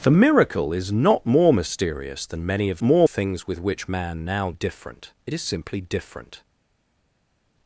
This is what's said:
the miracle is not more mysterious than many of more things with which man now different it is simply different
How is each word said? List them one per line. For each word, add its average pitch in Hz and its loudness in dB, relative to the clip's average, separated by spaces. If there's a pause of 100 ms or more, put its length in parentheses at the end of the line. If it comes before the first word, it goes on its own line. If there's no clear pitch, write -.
the 131 6
miracle 165 4
is 92 -6
not 127 2
more 151 6
mysterious 73 -4
than 82 -10
many 98 -2
of 87 -8
more 156 4
things 98 -4
with 85 -6
which 92 -6
man 85 -6
now 95 -4
different - -10 (140)
it - -6
is 165 -6
simply 95 -8
different - -10 (1200)